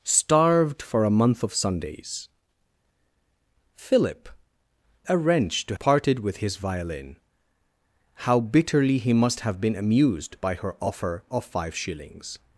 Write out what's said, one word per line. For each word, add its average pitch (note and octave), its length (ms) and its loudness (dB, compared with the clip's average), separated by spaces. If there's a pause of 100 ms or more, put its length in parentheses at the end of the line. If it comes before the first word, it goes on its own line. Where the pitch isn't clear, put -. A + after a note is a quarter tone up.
Starved D#3+ 760 2
for A2 220 0
a G#2+ 80 4
month A2+ 320 4
of A2 100 -6
Sundays', - 720 -6 (1500)
Philip! - 540 0 (800)
A F3+ 100 2
wrench D#3 480 0
to G#2 120 -6
parted C#3 400 2
with G2+ 180 -4
his G2+ 180 -4
violin, E2+ 640 -8 (960)
how B2 260 0
bitterly C3+ 600 2
he A#2 120 0
must A#2+ 300 2
have F#2+ 180 -4
been A2 160 0
amused G#2+ 640 0
by F#2 140 -4
her F#2 260 -8
offer F#2+ 500 -6
of B2 140 -4
five E2 320 -8
shillings. D#2 640 -12 (180)